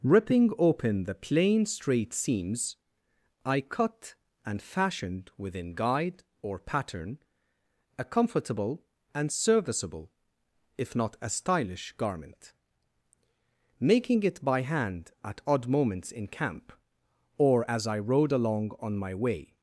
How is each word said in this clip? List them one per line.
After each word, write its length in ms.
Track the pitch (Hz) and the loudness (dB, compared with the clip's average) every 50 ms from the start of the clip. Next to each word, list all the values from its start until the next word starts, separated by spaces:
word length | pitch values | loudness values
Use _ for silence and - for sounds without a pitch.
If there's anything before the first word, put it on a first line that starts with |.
| - | 6
Ripping 480 | 127 170 220 220 - 254 247 240 220 - | 6 6 6 6 6 4 6 6 4 4
open 460 | - 170 170 156 - - 117 101 98 90 | 4 4 4 4 4 0 0 0 0 -2
the 100 | 95 95 | -4 -6
plain 540 | - - - 143 160 180 202 214 220 214 | -8 -4 0 2 4 4 4 4 2 2
straight 440 | - - - - 143 127 120 107 - | 0 -4 -4 -2 0 2 2 0 -2
seams, 680 | - - - - 123 98 87 92 110 120 - - - _ _ _ _ _ _ _ _ _ _ _ _ _ _ | -4 -4 -2 0 0 0 0 -2 -2 -2 -4 -6 -8 _ _ _ _ _ _ _ _ _ _ _ _ _ _
I 160 | 131 135 143 | -2 -2 -2
cut 540 | - _ - - 226 226 - _ - - - _ _ _ _ _ _ | -2 _ -2 0 0 0 -2 _ -20 -20 -20 _ _ _ _ _ _
and 160 | - 104 - | -6 -6 -6
fashioned 720 | - - - 185 190 190 - - - 90 90 92 92 - _ | -8 -6 -2 -2 -2 -2 -2 -6 -6 -6 -6 -8 -10 -14 _
within 360 | - 101 95 87 95 87 87 85 | -10 -10 -8 -6 -6 -8 -8 -4
guide 500 | 90 110 120 127 143 165 180 180 - _ _ _ _ | -2 0 0 0 0 -2 -4 -6 -10 _ _ _ _
or 160 | - 104 98 | -8 -8 -8
pattern 640 | 90 _ - - 143 131 - - 90 80 95 131 - _ _ _ _ _ _ _ _ _ _ _ _ _ _ _ - | -8 _ -4 -4 -4 -4 -4 -8 -8 -8 -8 -10 -12 _ _ _ _ _ _ _ _ _ _ _ _ _ _ _ -10
a 40 | 127 | -10
comfortable 800 | - - 233 240 226 - 156 - - 120 101 101 107 147 - _ _ _ _ _ _ _ | -2 0 0 0 2 2 -2 -2 0 -4 -2 -2 -4 -4 -6 _ _ _ _ _ _ _
and 180 | 147 147 151 | -4 -2 -2
serviceable, 760 | - - - 220 226 226 175 143 110 - - 85 82 80 80 - _ _ _ _ _ _ _ _ _ _ _ _ _ | -2 0 2 4 4 4 2 0 -4 -4 -6 -6 -10 -12 -14 -16 _ _ _ _ _ _ _ _ _ _ _ _ _
if 200 | - 123 - - | -8 -8 -4 -2
not 220 | 120 113 107 - _ | -2 -2 -2 -4 _
a 80 | - 110 | -8 -6
stylish, 640 | - - _ - 185 175 120 92 90 - - - - | -6 -4 _ 0 0 0 0 -2 -6 -10 -12 -14 -6
garment, 560 | - 123 104 92 82 73 67 - _ - - _ _ _ _ _ _ _ _ _ _ _ _ _ _ _ _ _ _ _ _ _ _ _ _ _ _ | -4 -4 -4 -4 -6 -10 -14 -18 _ -20 -20 _ _ _ _ _ _ _ _ _ _ _ _ _ _ _ _ _ _ _ _ _ _ _ _ _ _
making 440 | 117 151 220 247 247 - 247 226 202 | 4 4 4 4 4 4 2 4 4
it 200 | 185 175 - - | 2 -2 0 -2
by 180 | 135 131 131 | 0 0 0
hand 500 | 127 131 160 156 120 98 92 85 80 - _ _ - | 0 0 0 0 0 0 -2 -6 -10 -14 _ _ -12
at 180 | 104 101 - _ | -12 -12 -6 _
odd 220 | 151 143 135 120 | 0 0 0 2
moments 440 | 123 131 147 143 113 95 92 - - | 2 2 2 2 2 0 -4 -8 -10
in 140 | - 117 104 | -10 -10 -10
camp 460 | - - - 160 117 82 - _ - - _ _ _ _ _ _ _ _ _ _ _ _ | -10 -4 -4 -4 -4 -4 -8 _ -18 -20 _ _ _ _ _ _ _ _ _ _ _ _
or 340 | - 147 139 127 117 117 - | 4 4 6 6 4 2 0
as 160 | 120 113 107 | -2 -2 -2
I 140 | 110 107 104 | -2 -2 -2
rode 320 | 104 113 127 143 156 143 | 0 2 4 4 4 4
along 400 | 139 127 117 110 107 107 107 104 - - | 2 2 2 2 0 0 -2 -4 -6 -8
on 180 | - 107 104 | -6 -4 -4
my 160 | 101 95 95 92 | -4 -4 -4 -4
way. 420 | 95 117 123 104 78 69 _ _ _ | -2 -2 -2 -2 -2 -8 _ _ _